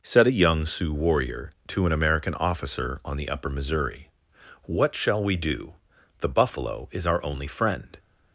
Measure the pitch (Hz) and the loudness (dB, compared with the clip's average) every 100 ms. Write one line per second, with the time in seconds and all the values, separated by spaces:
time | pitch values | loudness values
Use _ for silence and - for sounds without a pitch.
0 | - 123 117 123 85 80 78 - 80 73 | 6 6 6 6 4 4 0 -2 -2 0
1 | 82 76 64 60 62 _ - - 90 80 | 2 2 0 -8 -12 _ -6 0 0 2
2 | 80 78 - - 85 87 - - 64 67 | 2 2 -2 -2 -2 -2 -4 -4 -6 -6
3 | - 71 71 71 69 69 69 78 65 - | -8 -6 -6 -6 -6 -4 -2 -2 -2 -8
4 | - _ _ _ - - - 92 147 - | -20 _ _ _ -20 -20 -6 0 0 2
5 | - 104 101 92 - 58 50 - _ _ | 0 2 0 0 -2 -4 -8 -18 _ _
6 | _ _ - 67 123 - 58 55 64 85 | _ _ 0 2 2 0 -6 -8 -8 -4
7 | 85 85 73 69 73 - 110 69 - - | 0 0 -2 -6 -8 -2 -2 -2 -10 -20
8 | _ _ _ | _ _ _